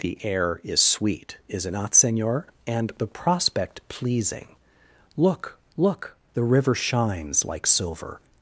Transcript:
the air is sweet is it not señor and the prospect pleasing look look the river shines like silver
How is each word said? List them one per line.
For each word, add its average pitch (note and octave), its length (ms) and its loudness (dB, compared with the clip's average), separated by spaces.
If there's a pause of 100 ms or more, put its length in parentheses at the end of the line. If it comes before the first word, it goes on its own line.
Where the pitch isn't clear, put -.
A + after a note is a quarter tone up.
the - 220 -6
air F#2 400 0
is - 180 -2
sweet - 560 0 (100)
is F#2 200 -6
it F2 40 -4
not G2+ 200 -4
señor A2+ 540 2 (200)
and A#2 320 -2
the A#2 80 -2
prospect - 840 -2
pleasing - 600 -2 (680)
look - 440 0 (160)
look - 420 -2 (160)
the A#2+ 80 0
river B2+ 320 6
shines F#2+ 720 0
like - 220 -4
silver - 520 -2 (220)